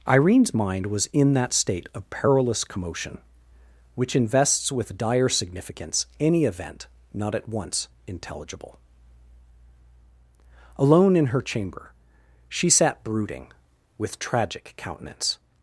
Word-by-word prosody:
Irene's 185 - +5
mind 95 -3 -2
was 105 -1 -1
in 140 -1 +4
that 125 -2 -1
state 85 - 0
of - - -14
perilous 130 -5 +1
commotion 90 -5 -9 0.8
which 125 +1 -3
invests 135 +3 +3
with 110 -7 -6
dire 125 +4 +1
significance 90 - -3
any 160 0 +2
event 95 -7 -8 0.3
not 105 +2 -5
at - - -7
once 105 - -4 0.2
intelligible. - - -14 2.0
Alone 175 +7 +6
in 155 -4 +3
her 130 +1 -1
chamber, 100 - -8 0.5
she 175 - -1
sat 165 -2 +5
brooding 105 - -7 0.5
with - - -7
tragic - - -4
countenance. - - -5
120 Hz, 115 wpm, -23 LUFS, 100-140 Hz, 2.0 s, Alone